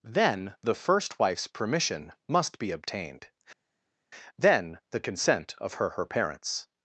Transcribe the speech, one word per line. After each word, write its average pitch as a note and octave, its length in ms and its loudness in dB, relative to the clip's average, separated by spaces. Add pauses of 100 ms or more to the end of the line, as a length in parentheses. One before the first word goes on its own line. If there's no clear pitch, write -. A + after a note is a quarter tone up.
Then A2+ 580 0
the A2+ 120 2
first - 460 0
wife's F#2+ 260 2
permission - 680 -2 (140)
must E3+ 300 0
be G2+ 140 -4
obtained. E2 580 -8 (1080)
Then G2 420 4 (120)
the A2+ 100 -4
consent G#2 560 -2
of - 240 -8
her F#2+ 160 -2
her F2 80 -2
parents. - 600 -4 (180)